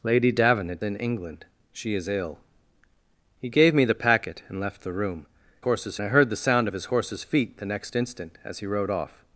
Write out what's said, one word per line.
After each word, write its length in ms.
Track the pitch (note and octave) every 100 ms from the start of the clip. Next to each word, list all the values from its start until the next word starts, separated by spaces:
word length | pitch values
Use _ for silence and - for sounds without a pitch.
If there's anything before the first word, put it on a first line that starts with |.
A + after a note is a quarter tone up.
Lady 280 | A2+ B2 B2
Davenant 520 | A#2 A#2 A2+ F2 F2
in 120 | G#2+
England 500 | G2+ A#2+ A#2 E2+ D#2+ - _ _
she 220 | - A2+
is 120 | G2+ F2
ill.' 320 | G2+ E2+ D2 _ _ _ _ _ _ _ _ _ _
He 100 | B2+
gave 240 | D3 E3
me 120 | D3+
the 100 | B2
packet, 480 | A2 A#2 A2+ - - -
and 120 | F#2+
left 220 | G2 -
the 100 | F#2
room, 340 | F2+ G2+ E2+ D2 _ _ _
horses 360 | B2+ A#2 G#2 -
I 60 | G#2
heard 220 | C3+ C3
the 60 |
sound 320 | G#2+ - B2 G#2+
of 60 |
his 140 | F#2 -
horses' 360 | B2 G#2 G2+
feet 340 | - - A2+ -
the 80 | G2+
next 280 | G2+ -
instant 440 | A#2+ A#2+ - E2 -
as 140 | - F#2
he 80 | G2+
rode 240 | G2+ G2
off. 340 | F#2+ C#2+ - _